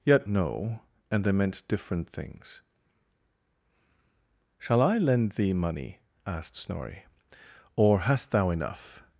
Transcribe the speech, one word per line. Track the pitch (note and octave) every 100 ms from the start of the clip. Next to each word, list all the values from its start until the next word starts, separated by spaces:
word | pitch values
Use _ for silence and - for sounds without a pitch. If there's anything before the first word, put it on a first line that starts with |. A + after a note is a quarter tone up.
Yet | - C#3+ B2
Know, | G2+ D#2+ A1 A2 A2+ _ _ _
and | G#2+
they | G2+
meant | G2 G2 - -
different | G#2 - F2 E2
things. | - B1+ - - - _ _ _ _ _ _ _ _ _ _ _ _ _ _ _ _ _ _ _ _
"Shall | - A#2+
I | C#3+ A3+
lend | D#3 B2 A2
thee | - G2
money," | F#2 E2+ D#2 B1+ - _ _ -
asked | E2 - -
Snorri, | - F2 A#1 - - _ _ - - - _ -
"or | G#2 G2+ F2+
hast | C3+ -
thou | G#2+ F#2
enough?" | E2 C2+ - - - _